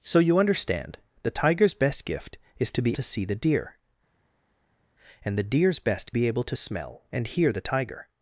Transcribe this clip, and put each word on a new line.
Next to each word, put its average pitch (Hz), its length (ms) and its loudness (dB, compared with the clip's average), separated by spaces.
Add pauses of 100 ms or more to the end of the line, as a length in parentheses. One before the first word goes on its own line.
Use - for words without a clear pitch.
So, - 160 4
you 170 200 6
understand, 185 580 -2 (260)
the 117 80 0
tiger's 170 420 2
best - 320 0
gift - 320 -8 (220)
is 123 120 0
to - 100 2
be 120 160 0
to 127 120 -4
see - 220 -2
the 101 100 -2
deer; 151 420 -2 (1500)
and 101 140 -2
the 104 60 -2
deer's 156 360 2
best - 320 -4
be 120 180 0
able 120 160 -2
to - 120 -6
smell 78 580 -8
and 120 140 -4
hear 160 260 2
the 98 80 -4
tiger. - 480 -6 (140)